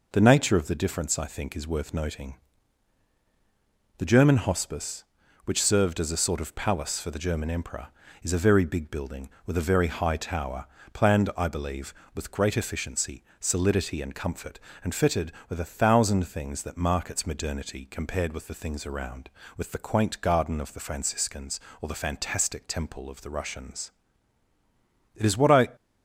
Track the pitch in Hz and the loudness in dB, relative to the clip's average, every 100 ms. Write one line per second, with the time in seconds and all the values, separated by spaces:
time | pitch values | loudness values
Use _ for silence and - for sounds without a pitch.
0 | _ 101 110 139 - 95 78 82 95 - | _ 6 8 8 6 2 2 -2 -2 -2
1 | 76 - 73 - 71 80 76 78 73 82 | -4 -4 -6 -8 -8 -8 -4 -4 -4 -4
2 | 76 - 69 - _ _ _ _ _ _ | -4 -6 -14 -14 _ _ _ _ _ _
3 | _ _ _ _ _ _ _ _ _ - | _ _ _ _ _ _ _ _ _ -8
4 | 85 120 143 135 98 90 - 73 - - | 6 8 8 6 2 -2 -4 -8 -10 -12
5 | _ _ _ _ - 92 - 104 95 82 | _ _ _ _ -4 0 4 4 4 0
6 | 78 82 - 82 80 - - 87 76 - | -2 0 0 -2 -4 -4 -2 -2 -2 -6
7 | 85 76 87 82 80 85 - - - _ | -6 -4 -2 -2 -2 -4 -6 -12 -14 _
8 | - - 82 87 104 101 85 90 76 76 | -20 -12 -2 2 6 6 4 -2 -4 -8
9 | 67 67 69 - - 82 80 95 85 - | -8 -10 -12 -14 -4 -2 4 4 4 0
10 | 85 78 - 82 67 65 - _ - - | 0 0 -4 -6 -6 -8 -14 _ -20 2
11 | 107 104 95 - 87 76 71 67 69 - | 4 6 2 0 -4 -2 -6 -8 -10 -16
12 | - - - - 104 117 - 101 - 62 | -14 -12 -8 0 2 2 -4 -8 -6 -6
13 | - 67 _ _ - 90 95 98 - 80 | -6 -8 _ _ -4 2 2 2 0 -6
14 | 69 - - 82 - - - - 90 - | -8 -6 -6 -6 -14 -18 -20 -8 -6 0
15 | 151 - 80 - - 85 85 - 110 117 | 0 0 -6 -10 -10 -8 -8 2 6 6
16 | 104 98 87 - 71 71 - - 87 90 | 6 2 0 -6 -8 -8 -10 -2 2 2
17 | - - - 73 78 71 - 67 67 - | 0 -6 -6 -4 -4 -6 -8 -12 -12 -8
18 | 78 95 85 78 - 80 82 73 73 67 | -4 -2 -2 -4 -12 -10 -8 -8 -6 -8
19 | 64 64 - _ - - - - - 110 | -8 -12 -18 _ -18 -10 -8 -8 0 0
20 | 110 - 90 85 78 78 71 - - 73 | 0 0 2 2 2 -4 -6 -10 -10 -6
21 | - - - 73 69 - - - 78 - | -6 -4 -8 -8 -12 -12 -14 -12 -10 -6
22 | 78 71 - - - 78 - - 76 - | -6 -6 -6 -4 -4 -6 -8 -6 -6 -8
23 | 67 67 73 71 - - 65 - - _ | -12 -12 -8 -8 -8 -12 -14 -14 -14 _
24 | _ _ _ _ _ _ _ _ _ _ | _ _ _ _ _ _ _ _ _ _
25 | _ - 107 98 143 139 120 - _ _ | _ 0 0 4 6 6 6 -2 _ _